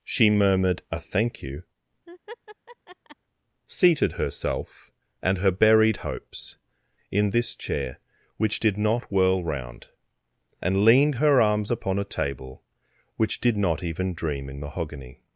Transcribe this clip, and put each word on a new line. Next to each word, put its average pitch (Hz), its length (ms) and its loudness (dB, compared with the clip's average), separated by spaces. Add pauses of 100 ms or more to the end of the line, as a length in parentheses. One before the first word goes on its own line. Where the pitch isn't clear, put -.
She - 260 2
murmured 95 520 4 (100)
a 76 80 -2
"Thank - 420 -4
you," 71 220 -8 (2000)
seated 147 480 2
herself 71 800 -4 (300)
and 95 160 0
her 95 140 2
buried 110 460 4
hopes - 600 -8 (520)
in 104 200 2
this 117 260 -2
chair 69 440 -4 (380)
which 107 220 0
did 101 180 0
not 107 340 -2
whirl 95 320 2
round, 62 440 -6 (760)
and 95 220 2
leaned 135 320 4
her 139 260 2
arms 107 320 0
upon 98 260 -2
a 101 60 -2
table 67 600 -6 (520)
which - 240 0
did 117 160 2
not 92 280 0
even 90 300 -2
dream 69 360 -4
in 69 100 -8
mahogany. 71 640 -8 (140)